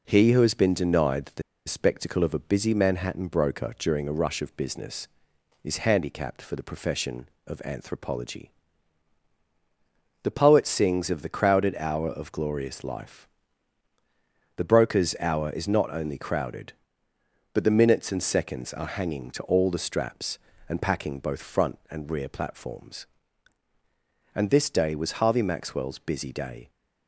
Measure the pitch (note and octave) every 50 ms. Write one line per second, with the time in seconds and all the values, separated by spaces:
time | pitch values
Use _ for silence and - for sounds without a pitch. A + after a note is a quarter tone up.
0 | _ - G#2+ G2+ A2 A#2 A#2+ B2+ A#2+ A2+ - - G2 F#2 F#2 F2 F2+ F2 E2+ E2+
1 | D#2 C#2 C2+ C#2 C2+ - _ - - _ _ _ _ - - - - F#2 - -
2 | - - - F#2 F2 D#2 D2+ D2 - _ G2+ G2+ G#2 A2 A2 G#2 F#2+ F#2+ F#2 E2+
3 | F#2 F#2 - - F#2 E2+ - E2+ D2+ C#2+ - - - A1+ - - - E2+ D#2 D2
4 | D2 D2 D2+ D#2 D#2+ D2 - - D2 C#2 _ - C#2+ B1+ - - G1+ A1+ - -
5 | - _ _ _ _ _ _ _ _ _ _ _ _ D2+ D2+ - - A2+ G#2+ F#2+
6 | D#2 C#2 - - C#2 B1 - - - - D2 C#2 - - - - - E2+ C#2+ -
7 | - C#2 B1 B1 C2 _ _ _ _ - E2 C#2 - C#2 C#2 - - - D2 -
8 | - - C2+ B1 A#1+ - - - - - _ _ _ _ _ _ _ _ _ _
9 | _ _ _ _ _ _ _ _ _ _ _ _ _ _ _ _ _ _ _ _
10 | _ _ _ _ - A2 - - C#3+ D3 D3+ D3 - - - - G#2+ F#2 F2+ F2+
11 | E2+ - F2+ D#2+ - E2+ - - G#2 G2 G2 F#2+ G2 G2 - D#2+ D#2 D#2 D#2 D#2+
12 | D#2+ D#2+ - C#2+ D2+ - - D2+ D2+ D2+ D2 C#2+ C2+ C2 - - - C2+ B1 G#1+
13 | G1+ - - - - _ _ _ _ _ _ _ _ _ _ _ _ _ _ _
14 | _ _ _ _ _ _ _ _ _ _ _ - F2 F2 A2+ A#2 A2+ - - G2+
15 | F2+ D#2+ - - D#2+ E2+ D#2+ D#2 D2+ D2+ - E2 E2 G2 G#2 G#2+ - - - E2
16 | D#2+ D2+ C#2+ C#2 - - F2 D2+ C2+ A#1+ G#1 G#1 G#1 - - _ _ _ _ _
17 | _ _ _ _ _ _ _ _ _ _ _ A2 E2+ G#2+ G#2+ A2 A#2 A#2 A2 -
18 | - - G2 F#2 - - - F#2 D#2 - - B1+ B1 - - - C#2+ D#2 - G#2
19 | F#2+ E2+ D2+ C#2 B1 B1 - - - - F#2 F#2 F#2 F#2+ E2+ E2 - - - D#2+
20 | B1+ A1+ - _ - - - - _ _ _ - - - D#2+ E2 - G2+ F#2 -
21 | - D2+ C#2+ C#2 - D#2 C#2 C2+ - - - G2+ E2+ C#2 - _ _ _ - D#2
22 | D2+ C#2+ D#2+ D2 C2+ C#2 - - D#2 - - - - B1+ A1 G1+ - - - -
23 | - _ _ _ _ _ _ _ _ _ _ _ _ _ _ _ _ _ _ _
24 | _ _ _ _ _ _ _ - G#2 G2 C3+ D3 - - - G2 D#2+ D#2 D#2 D2+
25 | D#2+ D#2 - - A2+ A2+ A2+ B2 G#2+ F#2 E2+ - - - - - C2 C2+ C2+ -
26 | _ - D#2 C#2 - C2+ B1+ - C#2 B1+ A#1+ A#1 A#1 - _ _ _ _ _ _
27 | _